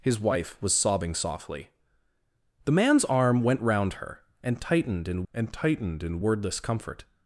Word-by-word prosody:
His 125 -4 +1
wife 105 -6 -2
was - - +3
sobbing 85 -5 +2
softly. - - -5 1.0
The - - +1
man's 250 - +6
arm 125 -2 +3
went 125 +1 +2
round 105 -5 +1
her - - -13 0.2
and 125 -1 -3
tightened 115 - 0
in 90 0 -4
and 115 -1 -4
tightened 110 - -2
in 85 +1 -5
wordless 105 -3 -1
comfort. 115 -1 -6
110 Hz, 155 wpm, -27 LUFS, 95-130 Hz, 1.0 s, man's